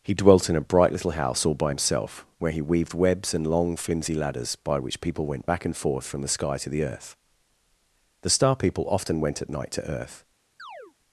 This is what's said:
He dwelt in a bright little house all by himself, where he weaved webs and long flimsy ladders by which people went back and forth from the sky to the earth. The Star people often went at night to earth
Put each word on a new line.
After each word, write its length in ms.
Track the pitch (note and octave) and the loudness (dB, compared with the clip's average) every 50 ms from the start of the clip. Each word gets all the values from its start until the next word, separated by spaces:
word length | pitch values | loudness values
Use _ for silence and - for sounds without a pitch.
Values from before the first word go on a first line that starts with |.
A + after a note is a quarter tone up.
| _ | _
He 100 | - G2+ | -4 -2
dwelt 360 | F2 F#2+ G2 F#2+ F2+ - - | 6 10 10 10 10 8 2
in 60 | E2+ | 0
a 60 | D#2 | 0
bright 300 | C#2 - - F2 F2+ - | 0 4 6 6 6 6
little 200 | - - - F2+ | 4 -2 -4 -4
house 340 | D#2 E2 C#2+ B1+ B1 - - | -2 -2 -2 -2 -2 0 0
all 100 | E2+ D2+ | 0 0
by 180 | C2+ D#2+ D2 | 2 0 -2
himself, 560 | C#2+ - - - D#2+ A#1+ G#1 - - - - _ _ | 0 -2 -2 0 0 0 -2 -4 -10 -18 -20 _ _
where 140 | _ F2 E2 | _ -4 -2
he 100 | D#2 D#2+ | -2 -2
weaved 320 | D2 D2 F2 E2+ E2 - - | 0 2 2 2 2 0 0
webs 400 | E2 F#2 F#2 F#2 F#2 G2 - - | 2 2 2 2 0 -2 -4 -2
and 140 | E2 D#2 | -2 0
long 280 | D#2 E2 E2+ F2 F2 E2+ | 2 2 2 2 0 -2
flimsy 380 | - - - E2+ E2 D2+ - D#2+ | -4 -2 -2 -2 -2 -2 -2 -2
ladders 420 | D#2 D2 C#2+ B1+ B1 A#1+ - - | -2 -2 -2 -4 -6 -6 -6 -8
by 240 | _ _ D2+ D2 C#2+ | _ _ -2 -2 -2
which 220 | B1+ A#1+ - - | -2 -6 -8 -6
people 240 | - E2+ D2+ - D#2+ | -6 -6 -4 -4 -4
went 220 | C#2+ C#2+ B1+ - | -4 -4 -4 -2
back 180 | - F2 E2+ - | -2 -2 -2 -2
and 120 | F2 D#2 | -6 -6
forth 300 | - - D2+ C2+ C2 B1+ | -2 -2 -2 -2 -2 -6
from 160 | - - C#2+ | -8 -8 -6
the 60 | C#2 | -4
sky 300 | C#2+ - - - D2 C#2 C#2 | -4 -4 -2 -2 -4 -4 -4
to 100 | - - | -6 -4
the 140 | C#2 D2+ D2+ | -4 -2 -2
earth. 320 | C2 A1+ - - - - _ _ _ _ _ _ _ _ _ _ _ _ _ _ _ _ _ _ _ _ _ | -4 -6 -10 -14 -20 -20 _ _ _ _ _ _ _ _ _ _ _ _ _ _ _ _ _ _ _ _ _
The 80 | - - | -2 0
Star 260 | - - C#3 C3+ C3+ | 2 4 4 2 2
people 300 | C3 - F#2 - - D#2 - | 2 0 0 0 0 -2 0
often 320 | G2+ F#2+ - - E2+ D#2+ | -2 -2 0 -2 -2 0
went 200 | D#2 D2 C#2+ - | 0 -2 -2 -4
at 80 | - - | -8 -6
night 220 | D2 C#2+ B1+ - | -6 -8 -6 -6
to 200 | - - - D2+ | -8 -8 -6 -6
earth 340 | D2 A#1+ A#1+ - - - _ _ _ _ _ _ _ _ C6+ A#5 G#5 D#5+ A#4+ F4 D4 _ _ _ | -6 -6 -6 -10 -14 -20 _ _ _ _ _ _ _ _ -18 -16 -16 -16 -18 -20 _ _ _ _